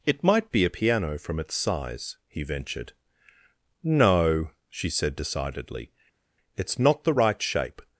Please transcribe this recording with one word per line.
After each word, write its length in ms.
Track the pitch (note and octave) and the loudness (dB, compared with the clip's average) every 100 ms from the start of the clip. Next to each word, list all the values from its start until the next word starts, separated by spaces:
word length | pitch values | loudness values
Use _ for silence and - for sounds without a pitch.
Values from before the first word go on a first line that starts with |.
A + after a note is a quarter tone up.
"It 200 | - C#3+ | -2 2
might 280 | F3 A3 A3 | 2 2 2
be 140 | A2+ | 2
a 40 | F2 | 2
piano 500 | - A2 A2+ E2 D2 | 2 0 2 -2 -6
from 220 | - D#2+ | -6 -6
its 140 | D#2 | -6
size," 600 | - - E2 B1+ A#1+ - - _ | -4 -2 -2 -4 -10 -12 -18 _
he 140 | - | -8
ventured. 500 | C#2+ C#2+ C2 - A#1+ _ _ _ _ _ _ _ _ _ | -6 -6 -6 -10 -10 _ _ _ _ _ _ _ _ _
"No," 680 | D#3+ D#3 A2 F2+ E2 D#2+ D#2 _ _ | 0 4 6 6 4 2 -2 _ _
she 200 | - E2 | -6 -4
said 240 | - D2+ | -2 -4
decidedly. 760 | C#2 D2 - C#2 C2 - A#1 A1+ _ _ _ _ _ _ - | -4 -6 -6 -6 -8 -10 -12 -12 _ _ _ _ _ _ -8
"It's 200 | - - | -6 2
not 280 | C3 D3+ | 2 4
the 80 | - | 0
right 280 | B2+ A2+ G#2 | 4 2 2
shape." 400 | - - B1+ - - | -2 -2 -4 -8 -20